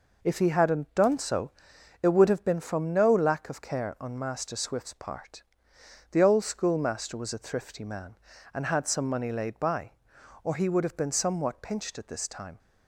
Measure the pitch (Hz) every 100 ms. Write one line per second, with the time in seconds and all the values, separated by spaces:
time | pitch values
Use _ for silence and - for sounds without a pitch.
0 | _ _ 180 - 180 165 165 156 147 -
1 | 214 285 - 101 104 _ - - - _
2 | 175 180 190 196 - 170 - 160 160 175
3 | 220 220 156 156 - 139 - 131 110 -
4 | 123 123 131 127 - 113 - 127 - -
5 | - 64 - - _ _ _ _ - -
6 | _ 160 190 214 208 - 175 165 135 110
7 | - 117 117 113 - 127 - - 107 104
8 | 90 - _ - - 139 135 156 - -
9 | 135 127 120 117 110 113 156 151 76 _
10 | _ - - - - 147 185 180 175 -
11 | 143 - 185 180 135 - - 214 - -
12 | - 82 - - 95 80 _ _